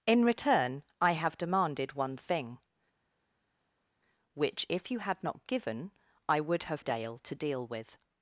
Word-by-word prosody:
In 235 +1 +7
return 230 - +4 0.2
I 175 0 +6
have 160 -1 0
demanded 170 -7 +1
one 135 -2 -2
thing, 130 -6 -3 1.7
which - - +1
if 180 +2 -2
you 250 -2 -2
had 190 -3 -3
not - - -5
given 195 - -3 0.4
I 150 - +5
would 170 +3 0
have 155 -4 -4
Dale 115 -1 -4
to - - -6
deal 135 -5 -3
with." 115 -1 -9
155 Hz, 145 wpm, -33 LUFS, 130-185 Hz, 1.7 s, In